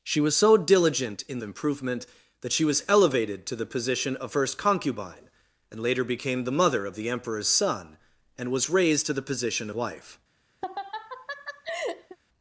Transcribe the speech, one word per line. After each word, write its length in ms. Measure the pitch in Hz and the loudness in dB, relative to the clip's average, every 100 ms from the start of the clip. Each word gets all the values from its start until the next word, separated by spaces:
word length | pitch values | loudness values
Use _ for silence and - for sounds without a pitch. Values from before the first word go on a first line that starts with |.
She 180 | - 156 | 0 2
was 140 | 151 | 2
so 220 | - 214 220 | 6 8 6
diligent 640 | 156 190 170 139 120 101 - | 8 6 6 2 -4 -8 -8
in 140 | 127 | -8
improvement 640 | 107 - 147 139 127 123 - - _ _ | -8 -4 -2 -2 -4 -6 -8 -20 _ _
that 140 | 123 | -4
she 100 | - | 0
was 200 | 156 139 - | 2 2 4
elevated 580 | 202 175 127 107 98 - | 6 6 4 0 -4 -6
to 100 | 117 | -6
the 100 | 110 | -4
position 500 | 127 117 123 135 131 | -2 -2 -2 -2 -4
of 160 | 123 | -4
first 280 | 147 131 - | -2 -2 0
concubine 720 | 202 196 147 107 92 - - _ _ _ _ | 2 2 0 -4 -10 -14 -20 _ _ _ _
and 80 | 110 | -6
later 240 | 117 127 | -2 -2
became 400 | 120 120 135 127 | -2 -4 -2 -4
the 80 | 123 | -2
mother 340 | 143 180 123 98 | 2 2 2 -4
of 100 | 95 | -6
the 140 | 113 | -4
Emperor's 400 | 120 117 107 101 | -4 -4 -2 0
son 480 | - 196 110 82 - _ _ _ - | 2 2 -2 -8 -20 _ _ _ -10
and 140 | 123 | -4
was 180 | 131 127 | -2 0
raised 360 | 185 170 151 - | 2 4 2 0
to 60 | |
the 80 | 135 | -4
position 480 | 131 127 117 - 107 | -4 -2 -2 -4 -6
wife. 440 | 107 113 76 - - _ _ _ _ 370 381 392 440 466 494 - 571 571 554 - 679 605 - _ 370 _ _ | -4 -6 -6 -16 -20 _ _ _ _ -10 -10 -10 -12 -12 -16 -14 -12 -14 -14 -10 -6 -6 -8 _ -20 _ _